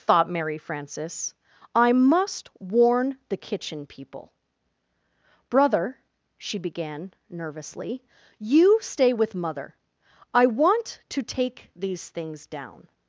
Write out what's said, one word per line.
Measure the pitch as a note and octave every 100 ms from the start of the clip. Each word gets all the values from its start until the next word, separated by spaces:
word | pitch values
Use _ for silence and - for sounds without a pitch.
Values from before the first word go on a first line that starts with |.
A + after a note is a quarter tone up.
thought | - F3+ E3+
Mary | F3 D#3 D#3
Frances, | - D3 C#3+ - D#3+ - - _ _ _ -
"I | A#3 A#3+
must | B3+ C4 E4+ G4 - - _
warn | F#3 A3+ A#3+ A#3+ C4 C4 _
the | F#3+
Kitchen | - G3 - D3+
People." | D3 - C3+ - - _ _ _ _ _ _ _ _ _ _ _ _
"Brother," | B3+ C#4+ G3+ G3+ C4 _ _ _ _
she | - G3+
began, | E3+ E3 D#3 D3+ F#3 _ _
nervously, | E3+ E3 D3+ D3+ - E3 B3+ _ _ _ _
"you | G#3+ D4 F#4 A4
stay | - - B3+
with | A3+ A3
Mother | F#3 E3+ C#3 - _ _ _ _ _ _
I | A#3+
want | B3+ A3+ D#4+ A4+ A4+ - _
to | -
take | - - B3+ B3+ -
these | F3 F#3+ F3+ -
things | E3+ D#3+ D3+
down." | - D3 B2+ A2+ E3+ _